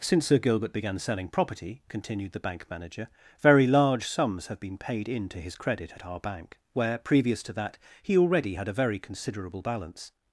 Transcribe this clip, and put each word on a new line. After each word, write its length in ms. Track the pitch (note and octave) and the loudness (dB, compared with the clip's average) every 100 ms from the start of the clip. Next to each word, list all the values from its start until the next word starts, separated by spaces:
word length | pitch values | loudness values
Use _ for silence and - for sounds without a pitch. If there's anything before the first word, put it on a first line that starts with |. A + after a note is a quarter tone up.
"Since 220 | - F3 | 4 2
Sir 140 | - C#3 | 6 4
Gilbert 340 | B2+ A2+ G#2+ | 4 2 0
began 240 | G#2 G#2 F#2+ | -4 -4 -4
selling 300 | - G2+ F2+ | -4 -4 -2
property," 560 | - F3 - E2+ A#2+ _ | -2 -2 -4 -10 -12 _
continued 440 | A2 - G#2 F#2+ | -10 -6 -6 -6
the 80 | G#2+ | -6
bank 280 | G2 F2 - | -8 -8 -10
manager, 360 | E2+ E2+ - A2+ _ - _ | -12 -10 -12 -14 _ -20 _
"very 280 | D3+ C#3 B2+ | 8 8 8
large 400 | C#3 C#3 B2+ - | 6 4 2 -2
sums 400 | - C3+ F#2 - | -2 -2 -2 -8
have 120 | G#2+ | -10
been 200 | G2 F#2+ | -10 -10
paid 280 | - A2+ G#2+ | -6 -6 -4
in 220 | B2 G2 | -6 -6
to 100 | F#2 | -8
his 160 | E2+ | -12
credit 360 | - - G#2+ D#2+ | -6 -4 -4 -8
at 100 | - | -14
our 160 | F2+ F2+ | -12 -8
bank, 380 | G#2 F2+ - - _ | -8 -10 -14 -20 _
where, 240 | B2+ A2+ A#2 | -2 0 -2
previous 460 | - C#3+ A#2+ A2 | 2 4 4 -2
to 100 | - | -6
that, 240 | A2 G#2 - - - | -6 -8 -10 -20 -14
he 160 | - F#3 | 2 4
already 380 | F3 F3 A2 | 4 2 0
had 160 | F2 G2+ | -4 -4
a 40 | |
very 240 | G2+ B2+ G2+ | 0 0 0
considerable 640 | - F#2+ - G#2 F#2 F#2+ | -6 -8 -6 -6 -8 -6
balance. 520 | G2+ A#2 E2+ - - _ _ | -6 -6 -8 -12 -18 _ _